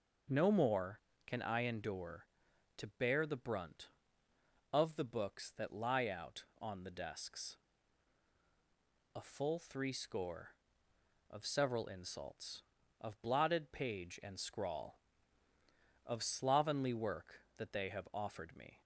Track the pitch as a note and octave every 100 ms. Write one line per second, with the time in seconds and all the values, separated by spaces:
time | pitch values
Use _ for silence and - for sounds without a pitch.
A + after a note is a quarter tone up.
0 | _ _ - C3+ F#3+ G#3 C3 G2 F#2 -
1 | _ _ - B2 G2+ A#2 A#2+ A2+ G#2+ F#2+
2 | E2+ E2 - _ _ _ _ - G#2+ _
3 | B2 C#3+ D#3 C#3 - G#2 E2+ - - _
4 | _ _ _ _ _ _ _ C#3 D#3+ D#3
5 | C3 A#2 G2 - - - G#2 G#2 A#2 C3
6 | A#2 F2+ D2+ - - _ A2 F#2+ F#2 F2+
7 | E2+ D2+ - - - - _ _ _ _
8 | _ _ _ _ _ _ _ _ _ _
9 | _ A2+ - - C#3+ E3 - C3+ C3+ B2+
10 | - G#2+ F2+ E2 - - _ _ _ _
11 | _ _ _ G#2 - - C#3 A#2+ G#2+ F#2+
12 | F2+ - C#2 - - - _ _ _ _
13 | A2+ G2+ A#2 C3+ D#3+ E3 D3+ - C3 G2+
14 | F2+ - G#2 F#2+ - - F#2 D2+ G#1 -
15 | _ _ _ _ _ _ _ _ _ _
16 | - A#2 - - C3 C#3 D3+ C#3+ C3 A#2
17 | G#2+ E2 - - - - A2 G#2 F#2+ G2
18 | F2+ G2+ G#2 - E2 - - -